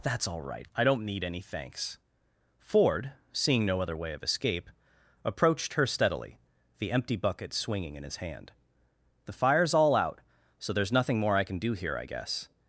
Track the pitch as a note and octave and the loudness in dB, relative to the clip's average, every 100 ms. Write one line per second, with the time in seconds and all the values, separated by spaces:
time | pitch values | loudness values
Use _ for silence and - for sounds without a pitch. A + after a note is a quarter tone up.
0 | C#3 A#2+ G2+ E2 C#2 A1+ C2 - B2 C3+ | -4 -2 -4 -4 -8 -10 -6 2 2 2
1 | G#2+ G2+ F2+ F2 - E2 C2 - - - | -2 -4 -4 -6 -8 -10 -10 -10 -10 -12
2 | _ _ _ _ _ _ _ G#3+ D3 D#2+ | _ _ _ _ _ _ _ 4 4 2
3 | C3 - _ - - B2 G#2 F#2 F2 D#2+ | -6 -14 _ -4 2 2 2 2 0 -4
4 | E2 D2 - - A#2+ F2 - - _ _ | -6 -6 -4 -2 -2 -4 -8 -20 _ _
5 | _ _ A2+ - E3 D3+ - - C3+ - | _ _ -8 2 2 2 -4 -2 -2 2
6 | A2 D2 A1+ - _ _ _ _ F#2+ B2 | 0 0 -8 -16 _ _ _ _ -2 -2
7 | A#2+ G#2+ G2 F2+ F2+ - - G2+ E2 D2 | 0 -2 -2 -2 -8 -6 -4 -4 -4 -8
8 | C#2+ - F2+ A#1 - _ _ _ _ _ | -10 -8 -8 -10 -16 _ _ _ _ _
9 | _ _ - - B2+ D3+ E3+ D#3+ D3+ A#2+ | _ _ -14 0 2 4 4 6 6 6
10 | E2 - _ _ _ _ - G#2 G2 B2+ | 2 -4 _ _ _ _ -2 0 4 2
11 | B2 A2+ G#2 G2 G2 F#2 A2+ G2+ F2 B1+ | 4 2 4 2 2 -2 -2 -2 -2 -4
12 | C2 B1 - - - _ | -4 -8 -6 -10 -10 _